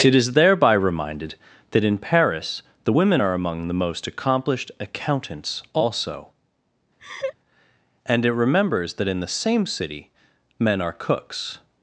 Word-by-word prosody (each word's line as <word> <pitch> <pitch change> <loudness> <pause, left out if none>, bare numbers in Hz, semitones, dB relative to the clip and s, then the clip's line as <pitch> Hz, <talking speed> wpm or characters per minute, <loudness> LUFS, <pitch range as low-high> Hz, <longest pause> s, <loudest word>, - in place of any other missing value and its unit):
It 135 0 +7
is 125 -1 +4
thereby 180 - +7
reminded 80 -6 -1 0.4
that 110 - +3
in 105 -1 +2
Paris 165 - +1 0.2
the - - +2
women 180 - +4
are 95 -2 +2
among 85 -2 -4
the 90 +1 -2
most 85 -2 -3
accomplished 130 0 -1
accountants 135 - -4
also; - - -2 1.7
and 120 0 +2
it 120 - +3
remembers 120 - +1
that 100 - -2
in 95 -1 -2
the 90 0 -4
same 225 -2 +1
city 75 - -6 0.5
men 105 -5 +2
are 85 -1 -3
cooks. - - -5
105 Hz, 135 wpm, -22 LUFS, 85-135 Hz, 1.7 s, It